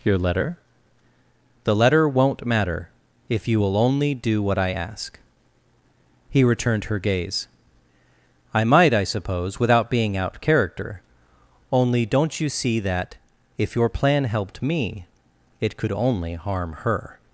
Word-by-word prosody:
"Your 105 -3 +3
letter? 90 - -1 1.1
The 110 - +2
letter 150 +8 +5
won't 135 -1 +1
matter, 90 -8 -1 0.4
if 115 -1 -3
you 110 -2 +2
will 100 -1 +1
only 140 +5 +2
do 110 -4 -1
what 100 -1 0
I 95 -1 +1
ask." 85 -2 -7 1.1
He 135 - +3
returned 120 -3 +1
her 105 -3 -3
gaze. 95 -3 -2 1.1
"I 110 - +3
might, 150 +5 +7
I 105 -4 +3
suppose, 95 -3 -4
without 120 -2 +4
being 110 -5 0
out 95 -1 -5
character. - - 0 0.7
Only, 125 -2 +3
don't 135 +7 0
you 150 - 0
see 125 -4 -1
that 90 -2 -4 0.4
if 105 - -3
your 115 -1 +3
plan 140 +2 +1
helped 105 -3 -4
me 120 - -3 0.5
it 110 - -2
could 110 - -4
only 100 -6 -1
harm 85 -1 -5
her?" - - -3
110 Hz, 140 wpm, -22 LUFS, 95-125 Hz, 1.1 s, might